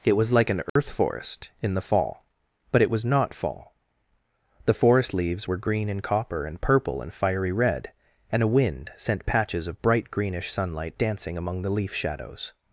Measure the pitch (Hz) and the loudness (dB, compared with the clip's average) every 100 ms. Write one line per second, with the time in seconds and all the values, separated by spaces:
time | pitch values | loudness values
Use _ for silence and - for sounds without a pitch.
0 | - 101 113 120 113 92 - - - - | 4 2 4 4 4 0 0 0 0 0
1 | 82 - - - - _ 104 95 - 101 | 0 0 -10 -14 -18 _ -2 -2 2 2
2 | 64 - _ _ _ _ _ 120 110 110 | 2 -8 _ _ _ _ _ 2 4 2
3 | 117 139 120 - 80 - - _ _ _ | 0 0 0 -2 -6 -6 -18 _ _ _
4 | _ _ _ _ _ _ - 110 120 127 | _ _ _ _ _ _ -2 4 6 6
5 | 123 92 87 87 - 92 110 107 104 98 | 2 -2 -2 -2 -4 -4 -2 -2 -2 -4
6 | - 104 117 82 73 78 - 135 - 65 | 0 -2 0 -6 -6 -2 2 2 2 -6
7 | 67 - 95 95 92 98 120 69 - _ | -8 -2 0 0 0 2 2 0 -8 _
8 | _ _ _ 113 110 131 117 67 87 - | _ _ _ 0 4 4 2 -2 -12 -6
9 | - 101 - 113 107 90 80 - 113 117 | -2 -2 0 0 0 -4 -4 -2 2 2
10 | - - 101 87 - - 92 78 82 - | 0 -4 -2 -4 -4 -4 -2 -4 -6 -2
11 | 110 101 - 85 87 92 95 104 95 - | -2 -2 -4 -4 -4 -2 -2 0 -2 -4
12 | - 73 58 - - _ _ | -4 -6 -10 -12 -14 _ _